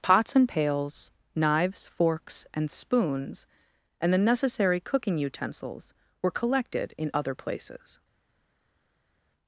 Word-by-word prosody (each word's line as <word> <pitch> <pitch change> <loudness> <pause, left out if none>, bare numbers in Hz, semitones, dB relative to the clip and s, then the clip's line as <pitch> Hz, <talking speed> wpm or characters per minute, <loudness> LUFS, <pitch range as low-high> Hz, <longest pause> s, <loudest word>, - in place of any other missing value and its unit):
Pots 190 +8 +5
and 260 -2 +7
pails, 145 -1 -2 0.2
knives, 160 +4 +2
forks, 165 -1 0
and 155 -1 -2
spoons, 145 - -1 0.5
and 170 +1 +2
the 185 - +5
necessary 220 -3 +3
cooking 200 - -1
utensils 140 -2 -6 0.3
were 185 - +3
collected 245 +6 -1
in 155 -1 -3
other 145 -2 0
places. - - -10
175 Hz, 110 wpm, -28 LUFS, 150-230 Hz, 0.5 s, and